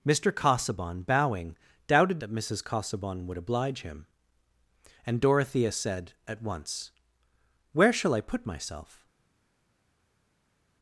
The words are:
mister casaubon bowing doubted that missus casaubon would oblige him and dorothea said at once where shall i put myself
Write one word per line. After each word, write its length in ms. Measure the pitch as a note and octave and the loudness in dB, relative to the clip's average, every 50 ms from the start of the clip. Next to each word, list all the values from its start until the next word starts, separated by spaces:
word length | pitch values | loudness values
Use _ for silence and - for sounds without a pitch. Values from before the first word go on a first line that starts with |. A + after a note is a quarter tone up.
| _ | _
mister 280 | C#3+ D#3 - - G3+ | 2 0 2 2 0
casaubon 720 | F3+ - - C#3+ B2+ A#2+ - - A2 F2+ F2+ E2+ F2 F#2 F2+ | -2 4 4 4 4 4 0 -4 -4 -4 -4 -6 -6 -8 0
bowing 520 | - C3 C#3 D3 C#3 A2 F2+ E2+ E2 D#2 _ _ _ _ _ _ | 2 2 4 4 2 0 -4 -6 -10 -12 _ _ _ _ _ _
doubted 380 | - D3 D3 F3+ F#3 F#3+ D#3 | 4 6 6 6 4 2 -4
that 100 | B2+ G2+ | -4 -4
missus 300 | A2 A2+ G#2+ - A2 F#2+ | -4 -6 -4 -4 -6 -6
casaubon 680 | - - A#2+ A2 G#2 - - G2+ G2+ G2 F#2 F#2 F2+ | -4 -4 -4 -4 -2 -4 -6 -6 -4 -6 -6 -6 -6
would 120 | F2+ F2+ F2 | -6 -6 -6
oblige 420 | F2 G#2 A#2+ A#2+ C3 C#3 C3+ - | -4 -2 -2 0 0 -2 -4 -6
him 240 | - E2+ D2+ D2 D2+ _ _ _ _ _ _ _ _ _ _ _ _ _ _ _ _ - _ _ _ | -10 -12 -12 -12 -16 _ _ _ _ _ _ _ _ _ _ _ _ _ _ _ _ -20 _ _ _
and 120 | A#2+ A#2 A#2+ | -2 0 2
dorothea 540 | C3+ C3+ C#3 C#3+ C3+ B2+ - C3 A#2+ G#2+ | 4 4 4 4 2 2 0 2 2 2
said 400 | - - - A2 F#2+ F#2 F2+ - _ _ _ | 0 -2 -4 -4 -4 -4 -6 -12 _ _ _
at 160 | - A2 G#2 | -12 -10 -8
once 480 | A2+ G#2+ F#2 D#2 C#2+ - - - - - _ _ _ _ _ _ _ _ _ _ _ _ _ _ _ _ | -6 -6 -6 -6 -8 -10 -10 -10 -12 -14 _ _ _ _ _ _ _ _ _ _ _ _ _ _ _ _
where 180 | - D3 F#3+ A#3+ | 4 6 6 6
shall 220 | A#3 - - F3+ | 6 4 2 2
i 80 | B2+ G#2+ | 2 2
put 240 | - - - A#3 - | 0 -2 -6 -4 -4
myself 560 | A2 E2+ C#2 - - - D2+ D2+ - - - _ _ _ _ _ _ _ _ _ _ _ _ _ _ _ _ _ _ _ _ _ _ _ _ _ _ _ _ _ _ _ _ _ _ _ _ | -6 -6 -6 -8 -10 -12 -12 -14 -16 -20 -20 _ _ _ _ _ _ _ _ _ _ _ _ _ _ _ _ _ _ _ _ _ _ _ _ _ _ _ _ _ _ _ _ _ _ _ _